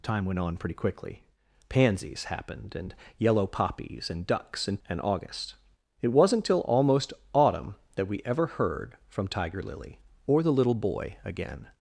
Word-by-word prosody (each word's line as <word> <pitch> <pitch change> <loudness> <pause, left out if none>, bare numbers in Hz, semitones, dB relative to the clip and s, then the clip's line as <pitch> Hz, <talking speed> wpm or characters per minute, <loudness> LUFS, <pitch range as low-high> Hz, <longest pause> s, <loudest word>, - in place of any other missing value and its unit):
Time 110 -6 -2
went 95 -1 -2
on 85 -1 -3
pretty 85 -3 -5
quickly. - - -5 0.5
Pansies 130 -7 +2
happened - - -9
and - - -9 0.2
yellow 110 -3 +4
poppies - - -4
and 85 +1 -7
ducks - - -2
and 100 +1 -2
and 85 - -4
August. 100 -4 -3 0.5
It 120 - +2
wasn't 195 - +6
till 190 -3 +4
almost 135 +2 +4 0.2
Autumn 140 -8 +4 0.2
that 95 0 -1
we 100 -1 -5
ever 140 +8 +1
heard - - -3
from 105 -2 -4
Tiger 90 -3 -4
Lily - - -12 0.3
or 145 +3 +5
the 160 -3 +3
little 125 -3 +4
boy 105 - -4
again. - - -8
110 Hz, 160 wpm, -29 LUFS, 95-135 Hz, 0.5 s, wasn't